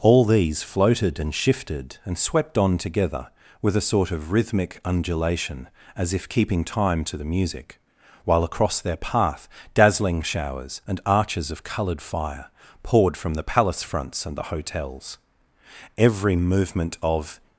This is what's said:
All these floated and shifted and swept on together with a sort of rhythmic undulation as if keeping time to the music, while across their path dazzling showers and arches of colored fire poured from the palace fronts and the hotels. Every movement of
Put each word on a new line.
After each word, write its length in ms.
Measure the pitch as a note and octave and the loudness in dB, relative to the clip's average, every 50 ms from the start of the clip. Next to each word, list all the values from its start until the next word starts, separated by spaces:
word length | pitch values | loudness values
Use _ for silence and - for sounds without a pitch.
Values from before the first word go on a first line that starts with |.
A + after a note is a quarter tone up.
All 240 | - G#2+ A#2+ B2+ A#2+ | 8 8 8 8 6
these 380 | G#2 A2+ G#2+ F2+ D#2 D#2 - - | 6 4 4 4 2 -2 -4 -8
floated 560 | - - G2 F#2+ A2 A#2+ - G#2 F2 C#2+ - | -6 0 2 4 4 4 2 0 -2 -2 -2
and 140 | D2+ D#2 D2+ | -6 -4 -4
shifted 640 | - - C3+ C3 - - - D#2+ C#2 C2 B1+ - - _ | 0 0 0 0 0 -4 -8 -8 -8 -8 -12 -18 -14 _
and 120 | G2 F2 | -8 -6
swept 400 | - - - - D#3+ D3+ - _ | -4 -4 -2 -2 -2 -2 0 _
on 220 | A2+ G2 F#2+ F2+ E2+ | 2 2 2 2 0
together 500 | - G2 - G#2+ F#2+ D#2+ C#2+ C2 C2+ - _ _ _ - - _ | -2 -4 -2 -2 -2 -2 -2 -8 -10 -12 _ _ _ -20 -12 _
with 160 | - G#2 F#2 | -2 0 0
a 40 | G#2+ | 0
sort 280 | - - - G2+ F#2 E2+ | -2 0 0 0 0 0
of 220 | F#2 D#2+ D2+ D#2 | -2 -8 -4 0
rhythmic 500 | F#2 A2+ A2+ - - F#2+ F2+ - - - - | 0 0 0 0 -2 -2 -2 -4 -8 -8 -4
undulation 880 | F2+ F2+ F2 E2 - E2+ D#2+ E2 E2 F2 E2 - - D2 C2 B1+ - _ _ - - - | -2 -2 -2 0 -2 -2 -2 0 -2 -2 -2 -4 -8 -10 -12 -14 -18 _ _ -20 -16 -6
as 160 | - F#2 E2 | -6 -4 -2
if 160 | G2 F#2 - | -2 -4 -6
keeping 360 | - - B2+ G#2+ - G2+ E2+ D#2+ | -2 0 0 0 2 0 -2 -2
time 400 | - - A2 G2+ F#2+ E2+ D#2+ D#2 | -2 -2 -2 0 0 0 -2 -4
to 140 | - - | -6 -8
the 100 | D2 D2+ | -8 -6
music, 560 | D#2 E2+ F#2+ F#2+ E2 - B1+ - - - _ _ _ _ _ _ - - _ _ | -4 -2 -2 -2 -2 -4 -10 -14 -18 -20 _ _ _ _ _ _ -20 -20 _ _
while 220 | - E2 E2+ E2+ | 2 2 2 2
across 340 | E2 - - A2 G2+ - - | 0 0 0 0 0 0 -4
their 160 | - G2 E2 | -4 -6 -6
path 540 | - - - - A#2+ G2+ D#2+ C#2+ - - - - - - - _ | -6 -6 -2 0 2 2 0 -2 -6 -18 -20 -20 -20 -20 -4 _
dazzling 480 | - G#2+ G#2+ G2 - G#2+ F#2 F2 E2 | 6 6 6 6 4 0 0 0 0
showers 580 | D#2 - - F2 D2+ C#2 C2+ C2 B1+ C2+ - - _ | -2 -4 -4 -4 -6 -6 -8 -10 -10 -12 -14 -14 _
and 140 | - G2 - _ | -8 -8 -4 _
arches 460 | G2+ G2 G#2 G#2+ - - G2 D#2 D#2+ | 2 2 2 2 0 -4 -6 -6 -6
of 120 | E2 - _ | -8 -10 _
colored 360 | - - - G#2 F#2 E2+ D2+ | -10 -6 -4 -4 -4 -4 -6
fire 500 | - - - E2+ D#2 D2+ C#2+ C2 B1+ - _ _ - - - - | -8 -8 -6 -6 -6 -6 -8 -12 -16 -20 _ _ -20 -20 -20 -16
poured 360 | - - - A#2 G2 F2 D#2 | -4 4 6 6 6 6 2
from 160 | - - F2 D#2 | -2 -4 -4 -4
the 100 | D#2 D#2 | -4 -6
palace 400 | - - B2+ A2+ F#2 E2 - - | 0 0 2 2 2 -2 -4 -8
fronts 420 | - - D#2 C2+ B1 - - - | -6 -6 -6 -6 -6 -10 -10 -10
and 120 | D#2 D2 | -8 -8
the 60 | D2 - | -8 -8
hotels. 720 | - F2 D#2+ D2+ - - E2+ D2 C2+ C2 C2+ - - - _ _ _ _ _ _ _ _ _ _ - - - - - _ | -6 -6 -8 -8 -6 -8 -8 -8 -8 -10 -14 -16 -16 -18 _ _ _ _ _ _ _ _ _ _ -20 -20 -20 -20 -16 _
Every 400 | - A2 A#2+ G#2+ G2 G2 G2+ F2+ | 6 6 6 6 4 2 2 2
movement 600 | F2 F2 F2+ F#2 G2 F#2+ F2 - F#2 E2 E2 - - | 4 2 2 2 2 2 0 0 -2 -2 -2 -4 -4
of 400 | - D#2+ E2 D#2+ D#2 - - - _ _ _ | -2 0 0 0 -2 -6 -14 -20 _ _ _